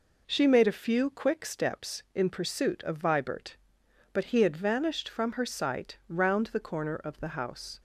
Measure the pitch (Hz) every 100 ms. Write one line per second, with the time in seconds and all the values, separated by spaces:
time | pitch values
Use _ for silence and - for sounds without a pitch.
0 | _ _ - - 285 247 220 - - 233
1 | 277 - 269 311 - - 139 - - -
2 | _ - 185 - 180 - 262 - 160 156
3 | 170 151 131 - - - _ _ _ _
4 | _ 196 190 240 190 151 202 233 320 -
5 | - - 226 240 240 - 147 127 - -
6 | - 170 185 202 220 220 - 160 156 156
7 | 151 143 156 156 123 - - -